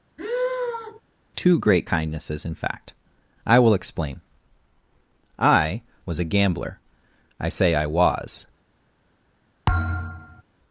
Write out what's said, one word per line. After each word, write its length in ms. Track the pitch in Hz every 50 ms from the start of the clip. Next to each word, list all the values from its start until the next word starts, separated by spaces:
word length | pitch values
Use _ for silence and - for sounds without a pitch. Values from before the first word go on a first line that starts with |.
| _ _ _ - 349 415 480 494 508 508 508 508 494 480 466 453 453 427 415 - _ _ _ _ _ _ _
Two 240 | - - 180 180 151
great 260 | - 107 98 87
kindnesses 600 | - - 90 80 80 78 78 80 - - 76 76 -
in 100 | 85 82
fact. 380 | - - - - - _ - _ _ _ _ _ _ _ _ _ _ _
I 120 | - 117 127
will 140 | 123 117
explain. 480 | 104 92 - - - - 78 71 67 - _ _ _ _ _ _ _ _ _ _ _ _ _ _ _ _ _ _ _ _ _ _ _ -
I 420 | 113 143 139 92 78 78 87 113 - _ _ _ _
was 140 | - 82 80
a 60 | 87
gambler. 560 | 80 95 101 101 98 85 76 55 52 - _ _ _ _ _ _ _ _ _ _ _ _ _
I 100 | - 87
say 260 | - - 101 87 80
I 100 | 76 76
WAS. 600 | 76 76 85 90 80 69 - - - - - - _ _ _ _ _ _ _ _ _ _ _ _ _ _ _ _ _ _ _ _ _ _ _ _ - - - - 85 - - - 82 - - - - - - _ _ _ _ _ _